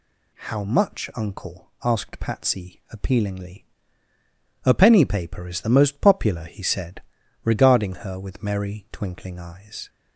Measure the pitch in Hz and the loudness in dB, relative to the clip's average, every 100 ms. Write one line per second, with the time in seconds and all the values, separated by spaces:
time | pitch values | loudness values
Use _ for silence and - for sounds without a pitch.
0 | _ _ _ _ - 107 101 139 202 - | _ _ _ _ -8 -6 0 0 0 -6
1 | - - 107 - 87 82 _ _ 123 113 | -10 -4 -4 -4 -12 -14 _ _ -2 0
2 | - - - - - - 90 _ _ 104 | -4 -6 -6 -4 -6 -6 -10 _ _ -6
3 | - 123 101 92 87 92 _ _ _ _ | 0 2 0 -4 -12 -14 _ _ _ _
4 | _ _ _ _ _ _ 127 127 208 220 | _ _ _ _ _ _ 0 6 6 6
5 | 120 101 85 - 90 87 113 131 143 - | 4 0 -4 -8 -8 -6 2 4 4 4
6 | 202 196 110 85 82 - 90 - 85 - | 4 4 0 -2 -10 -8 -6 -6 -8 -14
7 | - _ _ _ - 107 131 123 101 90 | -20 _ _ _ -2 4 6 6 0 -6
8 | 98 95 95 - 104 101 101 101 _ - | -8 -8 -10 -8 -4 -2 -2 -6 _ -8
9 | 98 90 95 90 87 87 104 - - _ | -6 -6 -10 -10 -12 -14 -16 -16 -16 _
10 | _ | _